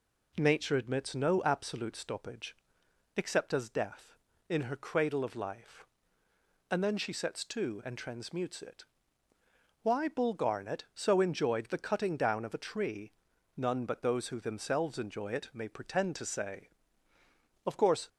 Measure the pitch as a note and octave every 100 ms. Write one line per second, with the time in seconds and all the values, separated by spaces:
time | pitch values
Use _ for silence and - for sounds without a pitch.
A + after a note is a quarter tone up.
0 | _ _ _ - D3 D3+ - C#3 A#2 C3
1 | - C3+ C#3+ F#3 D#3 C#3+ - A#2 A2+ -
2 | - G#2+ G2 A2+ - - _ _ _ _
3 | _ - - E3 - C#3+ A2+ - G#2 -
4 | - _ _ _ _ E3 B2 C3+ - E3
5 | D3+ C#3+ B2 A#2 G2 G#2+ - - - _
6 | _ _ _ _ _ _ _ F#3 G3 G#3
7 | - E3+ - - - A3+ D#3 G#2 B2+ A#2+
8 | - A#2+ A#2 E3+ F3+ - - - - _
9 | _ _ _ _ _ _ _ _ A3 B3
10 | D#4 - A#3+ G3 B2+ G#2 G2+ D#3 - -
11 | - F#3+ F#3 D3+ C#3+ A2+ A2+ - - G#3
12 | G3+ D#3 B2 G#2+ A2+ - - G#3+ F#3 G#2+
13 | G#2+ _ _ _ _ - B2+ B2+ A#2 A#2
14 | B2 B2 - B2 A2+ G#2+ - C3+ D#3+ C3
15 | G#2+ G#2 G2+ B2+ - A#2+ A2 - - F3+
16 | F#3+ D3 A2+ - G2+ G2 - _ _ _
17 | _ _ _ _ _ _ - - G3+ D#3+
18 | -